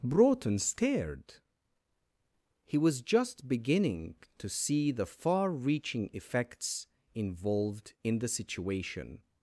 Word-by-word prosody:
Broughton 155 - +5
stared. 95 - 0 1.3
He - - 0
was 150 -5 +3
just 235 - +1
beginning 115 - +1 0.2
to - - -8
see 145 0 +2
the 125 - -2
far 185 +3 +1
reaching 140 - -1
effects 120 +4 -3 0.3
involved 105 +1 -3
in 115 0 +1
the 120 +1 -2
situation. 95 -5 -4
120 Hz, 100 wpm, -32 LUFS, 105-155 Hz, 1.3 s, Broughton